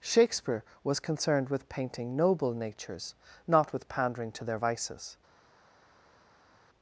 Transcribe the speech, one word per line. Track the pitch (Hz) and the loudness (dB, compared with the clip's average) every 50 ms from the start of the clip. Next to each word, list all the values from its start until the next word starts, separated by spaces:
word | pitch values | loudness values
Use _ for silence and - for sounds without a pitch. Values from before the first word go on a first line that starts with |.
| - | -6
Shakespeare | - - 233 233 233 - - - - 120 107 - - - - _ | 4 6 6 6 6 2 -6 -2 -2 -2 -2 -4 -10 -20 -6 _
was | 143 139 - | -2 -2 -2
concerned | - - 156 - - 165 147 139 131 135 | -2 -4 -4 -2 2 2 2 2 2 0
with | 139 131 - _ | -2 -4 -4 _
painting | - - 131 123 - - 120 120 127 | -6 -6 -4 -4 -4 -8 -6 -4 0
noble | 139 165 185 190 160 147 123 117 | 2 4 4 4 2 0 -2 -2
natures, | 117 113 110 101 - - - 95 85 - - - _ _ - - - _ | -2 -4 -6 -6 -10 -10 -10 -10 -10 -10 -14 -14 _ _ -20 -20 -14 _
not | - 165 156 147 - | 4 4 4 4 4
with | - 131 - _ | -4 -8 -6 _
pandering | - 143 127 123 120 120 117 113 | -2 0 0 0 0 -4 -8 -8
to | 110 - - | -8 -8 -4
their | 117 113 | -4 -2
vices. | 107 113 117 117 - - - - - - - - _ _ _ _ _ _ _ _ _ _ _ _ _ _ _ _ _ _ _ _ _ _ _ _ _ _ _ _ _ _ _ _ _ | 0 0 0 0 0 -6 -10 -10 -12 -14 -18 -18 _ _ _ _ _ _ _ _ _ _ _ _ _ _ _ _ _ _ _ _ _ _ _ _ _ _ _ _ _ _ _ _ _